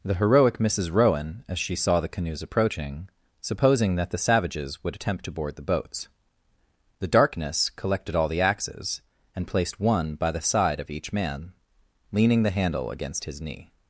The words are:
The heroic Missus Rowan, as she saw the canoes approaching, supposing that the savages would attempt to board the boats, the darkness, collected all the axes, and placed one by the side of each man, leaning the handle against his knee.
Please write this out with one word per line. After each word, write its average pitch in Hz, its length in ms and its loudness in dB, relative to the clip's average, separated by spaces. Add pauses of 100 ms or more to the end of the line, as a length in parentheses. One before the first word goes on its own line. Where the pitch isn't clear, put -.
The 98 120 0
heroic 117 440 6
Missus 104 300 0
Rowan, 85 580 2
as 90 120 -4
she - 160 -4
saw 87 240 2
the 80 100 -2
canoes 82 320 -4
approaching, 80 640 -2 (320)
supposing 113 560 2
that 87 140 0
the - 80 -4
savages 82 680 0
would 82 120 -4
attempt 92 320 -6
to - 80 -8
board 78 260 -6
the 76 60 -14
boats, - 460 -4 (920)
the 92 80 -4
darkness, 82 640 2
collected 95 440 -4
all 80 140 2
the 82 120 0
axes, - 600 -2 (340)
and 90 120 -4
placed - 340 -2
one 92 340 2
by 82 180 -2
the 80 100 -4
side 85 380 0
of 73 100 -10
each 76 240 -8
man, 82 380 -4 (600)
leaning 113 300 4
the 107 80 4
handle 82 400 0
against 69 340 -8
his 73 160 -10
knee. - 320 -12 (180)